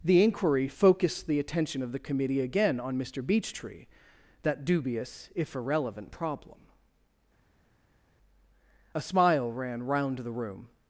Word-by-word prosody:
The 180 +2 +7
inquiry 165 -11 +3
focused 185 +4 +4
the 150 -2 +2
attention 145 -2 -2
of 125 - -6
the 135 - -5
committee 135 -1 -1
again 135 +4 +2
on 130 +1 -4
Mister 130 +1 -5
Beechtree, 200 - -2 0.6
that 150 -3 -1
dubious, 130 -9 -2
if 165 -3 -3
irrelevant, 130 -5 -3
problem. 160 -5 -7 2.4
A - - -2
smile 175 -10 +4
ran 120 0 -6
round 135 0 -1
the 120 -1 -7
room. 115 -5 -8
135 Hz, 125 wpm, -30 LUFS, 125-165 Hz, 2.4 s, The